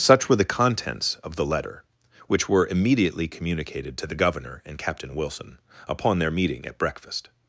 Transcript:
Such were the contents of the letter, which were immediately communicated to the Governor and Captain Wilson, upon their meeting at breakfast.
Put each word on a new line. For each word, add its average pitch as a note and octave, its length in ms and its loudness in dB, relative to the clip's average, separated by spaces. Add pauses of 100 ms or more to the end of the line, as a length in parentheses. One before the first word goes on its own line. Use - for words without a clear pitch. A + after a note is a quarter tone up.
Such - 260 6
were C3 80 6
the G2+ 100 2
contents A2+ 760 -2
of D#2+ 120 -10
the F2+ 100 0
letter, - 380 -4 (420)
which - 240 2
were F#2+ 160 6
immediately F#2+ 640 2
communicated D#2 720 -4
to - 80 -6
the D#2 80 -6
Governor D2 500 -2
and D2+ 140 -12
Captain C#2 360 -8
Wilson, C#2+ 440 -8 (320)
upon F#2+ 300 0
their D#2+ 100 2
meeting D#2 340 -2
at C2 140 -14
breakfast. - 500 -6 (200)